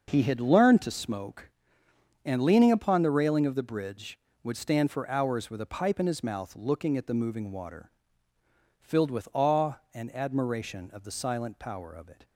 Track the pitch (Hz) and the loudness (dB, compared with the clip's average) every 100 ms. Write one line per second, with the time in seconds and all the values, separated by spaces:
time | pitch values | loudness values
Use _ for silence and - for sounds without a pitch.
0 | - 147 123 123 120 180 247 240 - - | 2 2 2 0 4 8 8 6 4 -8
1 | - 104 101 - - _ _ _ _ _ | -8 -8 -8 -14 -20 _ _ _ _ _
2 | _ _ - 127 139 214 240 226 - 180 | _ _ -4 0 6 8 8 4 2 2
3 | 160 143 151 151 143 131 123 110 98 101 | 2 2 2 2 0 -2 -4 -8 -8 -12
4 | 104 - _ _ 117 117 - 151 147 143 | -16 -18 _ _ -8 -8 0 0 2 -2
5 | 123 135 135 120 - 110 110 - 185 196 | -4 -2 0 -2 -6 -10 -10 -4 -2 0
6 | 180 156 120 101 92 - 110 147 160 135 | -2 -2 -4 -6 -10 -8 -4 -2 0 -2
7 | - 117 117 113 104 95 87 80 - _ | -2 -2 -2 -6 -8 -10 -12 -14 -20 _
8 | _ _ _ _ _ _ _ _ _ 160 | _ _ _ _ _ _ _ _ _ 2
9 | 151 120 - 139 143 151 156 135 _ 120 | 2 -2 -4 0 2 2 0 -6 _ -12
10 | 117 127 139 135 127 113 104 98 90 101 | -10 -6 -4 -2 -2 -4 -6 -12 -12 -14
11 | 101 - 131 120 117 101 120 98 85 80 | -12 -8 -4 -4 -6 -10 -12 -12 -12 -16
12 | 82 76 - | -18 -20 -20